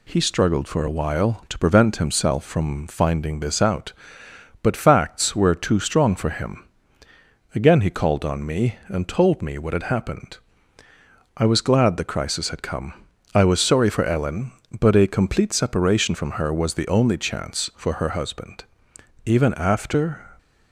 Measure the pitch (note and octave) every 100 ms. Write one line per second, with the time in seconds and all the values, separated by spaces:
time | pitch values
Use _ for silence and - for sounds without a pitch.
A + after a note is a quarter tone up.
0 | - E3+ - - F#2 D2+ C#2+ E2 D2+ D#2
1 | D2+ D2+ G#2+ A2+ - - F2 G2+ A2+ -
2 | D2+ - D#2+ C#2 - E2+ D#2 C#2+ D2 -
3 | E2 E2 D#2 D2+ D2 - A2+ E2 - -
4 | - - - - - - A2+ - - C3
5 | D2+ - - G#2+ F#2 E2+ - G#2 - D#3
6 | C3+ F2+ D#2 - A#1+ G1+ _ _ _ _
7 | - _ _ _ _ - C#3 E3+ F#2+ -
8 | E2 C#2+ D#2 C#2 D2 D#2+ A#2+ - - F#2+
9 | F2+ - F#3 - D#2+ C#2+ D#2+ F2 - A#2
10 | - C2+ - - _ _ _ _ - _
11 | _ _ _ - A2+ A2+ - C3 A#2+ E2+
12 | D#2+ E2 C#2+ - - - - C2 C#2 -
13 | _ _ _ G#2 F#2+ F2+ - C3+ A2+ -
14 | - E2 D2 E2+ C3 _ _ - A2+ G#2
15 | G2 - F#2+ - G#3 - B2+ F#2 F2+ A2
16 | - F2 D2 - D2+ D#2+ E2 - - G2+
17 | B2 F2+ - - - - - - F2+ D#2
18 | D#2+ - C#2+ - - - - _ _ -
19 | _ _ - A#2 C3+ - F2+ G#2 - D3
20 | D#3+ D3 - - _ _ _